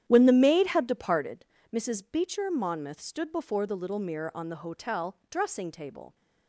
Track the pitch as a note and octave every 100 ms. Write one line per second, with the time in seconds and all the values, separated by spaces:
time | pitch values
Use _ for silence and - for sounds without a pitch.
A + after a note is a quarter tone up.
0 | _ A#3+ B3+ B3+ C4+ E4 F#4 F4 A#3+ B3
1 | - E3 C3 A#2 _ _ _ A3+ B3 G#3+
2 | F#3+ D#4 F#4+ - G4 D#4+ F#3 E3 C#3+ D3
3 | - - D#4+ E4 - G#3 G3+ G3 F3+ G#3
4 | F#3+ D#3 D#3+ E3 E3 E3 E3 E3 - G3+
5 | E3+ _ _ E4+ G4+ - F3 D#3+ C#3+ -
6 | B1+ _ _ _